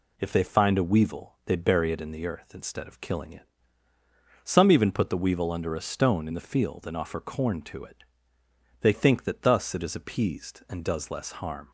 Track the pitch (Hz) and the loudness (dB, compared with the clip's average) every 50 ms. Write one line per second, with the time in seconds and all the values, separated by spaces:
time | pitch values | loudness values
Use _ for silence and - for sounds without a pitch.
0 | _ _ _ _ 98 - - 104 92 - - 110 104 101 98 95 87 85 101 110 | _ _ _ _ -10 0 0 0 0 2 2 2 4 4 2 0 2 4 4 4
1 | 107 87 73 73 90 - _ _ _ - 95 85 87 110 95 87 82 80 80 80 | 4 2 -2 -10 -14 -16 _ _ _ -4 -4 0 2 2 2 2 2 0 -2 -4
2 | 80 78 78 78 82 87 80 - - _ - - - - - 78 78 - - _ | -6 -10 -8 -8 -6 -8 -8 -10 -14 _ -18 -14 -14 -12 -12 -12 -14 -14 -16 _
3 | - - 92 80 76 78 80 - - _ _ _ _ _ _ _ _ _ _ _ | -8 -6 -6 -6 -6 -10 -16 -20 -20 _ _ _ _ _ _ _ _ _ _ _
4 | _ _ _ _ _ _ _ _ _ - - 180 190 202 180 127 107 98 - - | _ _ _ _ _ _ _ _ _ 4 6 6 8 8 8 6 6 2 2 0
5 | 101 - - 90 90 95 92 85 87 85 85 82 82 82 80 80 - - - - | -2 0 0 0 0 0 0 0 -2 -2 -2 -4 -4 -4 -4 -6 -6 -10 -2 2
6 | 135 131 117 113 78 80 82 85 - - - 135 110 76 - - - - 80 82 | 2 2 2 0 -2 -6 -8 -8 -8 -4 -2 -2 0 -2 -4 -10 -12 -8 -6 -6
7 | 76 - - 82 - - - - 131 120 95 78 76 - - 67 - - - _ | -6 -6 -8 -10 -10 -8 -6 -2 -2 -2 -2 -4 -8 -12 -14 -14 -14 -16 -20 _
8 | _ _ _ _ _ _ _ _ _ _ _ _ _ _ _ _ - 110 104 - | _ _ _ _ _ _ _ _ _ _ _ _ _ _ _ _ 2 2 2 6
9 | - 139 127 - - - 90 _ - 127 123 107 - - - 87 87 - - 90 | 4 4 4 4 0 -6 -6 _ 2 2 2 2 0 -6 -6 -6 -6 -6 -8 -10
10 | _ - - - 117 92 71 - - - _ - - - - 90 85 - 85 78 | _ -8 -4 -2 -2 -2 -2 -6 -12 -16 _ -20 -14 -10 -10 -6 -4 -4 -4 -4
11 | - - 78 73 - - - - 90 82 73 71 73 71 | -6 -8 -10 -10 -10 -12 -12 -8 -8 -8 -8 -8 -12 _